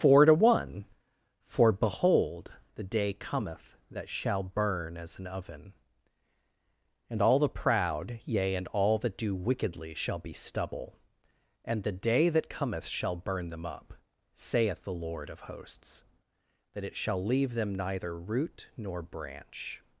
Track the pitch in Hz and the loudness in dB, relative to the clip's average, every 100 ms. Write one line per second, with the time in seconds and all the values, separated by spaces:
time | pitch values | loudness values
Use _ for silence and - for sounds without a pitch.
0 | 143 139 147 160 226 147 69 76 - - | 10 10 10 8 6 4 0 -10 -12 -20
1 | _ _ _ _ - - 113 101 110 - | _ _ _ _ -6 4 6 6 0 2
2 | 180 156 78 87 - - _ - 98 110 | 4 4 2 -4 -14 -20 _ -12 -4 0
3 | 101 98 - 139 95 80 - - _ 104 | 0 -4 -4 -4 -4 -8 -16 -20 _ -10
4 | 87 - 120 98 95 107 104 90 82 85 | -8 -4 -2 -2 -2 0 0 0 -4 -6
5 | 85 - 92 92 90 76 98 - _ _ | -6 -6 -6 -8 -8 -14 -16 -20 _ _
6 | _ _ _ _ _ _ _ _ _ _ | _ _ _ _ _ _ _ _ _ _
7 | _ 110 104 135 143 - 139 110 87 78 | _ 2 4 6 2 0 0 2 0 -2
8 | 95 117 - 107 95 92 92 101 101 110 | -6 -8 -2 0 2 -2 -2 0 2 2
9 | 117 - 110 95 92 127 104 82 80 80 | 0 -2 -2 0 -2 0 -2 -4 -10 -6
10 | - 87 82 - - 107 87 69 65 - | -4 -4 -4 -2 -2 -2 -4 -6 -10 -14
11 | _ _ _ _ _ _ - 113 107 92 | _ _ _ _ _ _ -4 -2 -2 -2
12 | 117 120 170 151 - - 131 - - - | 0 2 4 2 -2 -4 -4 -4 -4 -4
13 | 101 90 98 95 87 82 82 73 - - | -4 -4 -4 -4 -4 -6 -8 -10 -14 -20
14 | _ _ _ - - 123 110 85 - 87 | _ _ _ -4 0 2 2 -2 -6 -6
15 | 82 82 76 82 - 82 82 - - - | -6 -6 -8 -12 -12 -10 -8 -8 -8 -10
16 | - _ _ _ _ _ _ 104 95 - | -12 _ _ _ _ _ _ -8 -8 -6
17 | - 95 98 135 135 117 107 95 92 95 | -2 0 0 0 0 -2 -2 -2 -2 -4
18 | 90 85 90 117 160 - - - 104 87 | -4 -6 -4 -2 -2 -8 -16 -10 -6 -6
19 | 80 82 71 69 - - - - _ _ | -8 -8 -10 -10 -14 -12 -12 -12 _ _